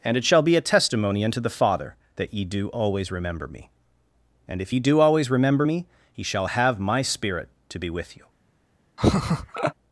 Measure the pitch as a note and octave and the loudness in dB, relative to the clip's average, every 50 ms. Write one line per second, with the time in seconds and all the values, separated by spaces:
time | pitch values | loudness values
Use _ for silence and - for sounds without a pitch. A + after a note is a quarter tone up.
0 | - A#2 A#2 B2+ A#2+ - F3+ D#3+ D3 E3 E3+ E3 D#3 - - F#3+ - - - A2 | -2 0 -2 0 2 6 4 6 6 6 2 2 2 4 2 2 4 2 0 0
1 | G#2 G2+ G2+ G2+ G#2+ A2+ A2 B2+ A#2 A2+ - - B2+ G#2+ F#2 D#2 C#2+ A#1+ - _ | 0 0 0 0 0 0 -2 -2 -4 -4 0 2 2 2 2 0 -4 -12 -16 _
2 | _ _ _ - G2 - - G#2 G2 F2+ G2 G2+ G2 - - A#2+ G#2+ G#2 G2 G2 | _ _ _ -6 -6 -6 -4 -6 -6 -4 -4 -4 -6 -6 -4 -2 -2 0 0 -2
3 | F#2+ - F#2 F2+ F2 F2 E2+ D#2+ D2 - B1+ A1+ - _ _ _ _ _ _ _ | -4 -4 -6 -6 -6 -6 -6 -8 -10 -12 -14 -18 -20 _ _ _ _ _ _ _
4 | _ _ _ _ _ _ _ _ _ - F#2 F#2 F#2+ - B2 B2+ B2 C3+ D3+ D#3 | _ _ _ _ _ _ _ _ _ -10 -8 -8 -6 -4 -4 -2 2 2 4 6
5 | D#3 D#3 D#3 D#3+ C#3+ B2 B2+ B2 C3 C3+ C#3+ C#3 D3 D3+ D#3+ F3 F3 _ _ _ | 6 4 4 2 2 0 2 2 4 4 2 2 2 0 -2 -4 -6 _ _ _
6 | _ _ _ - - - - G2+ F#2+ F2+ - A#2 B2 C3 B2 F#2+ G2 G2 A2+ C3 | _ _ _ -10 -8 -4 -4 -2 -2 -2 0 2 2 2 2 0 -2 0 0 0
7 | C3 - - - - G2+ F2+ E2 - - _ _ _ _ - F2+ E2+ E2+ E2 E2+ | -2 -4 -4 -4 -4 -4 -4 -4 -6 -10 _ _ _ _ -10 -8 -6 -6 -6 -6
8 | E2+ - - - - _ _ _ _ _ _ _ _ _ _ _ _ _ _ - | -8 -10 -16 -20 -20 _ _ _ _ _ _ _ _ _ _ _ _ _ _ 0
9 | - - - F#3+ - - E3+ - - - - - - - - _ _ _ | 2 2 2 2 0 0 -2 -2 -4 -12 -8 -4 -4 -4 -4 _ _ _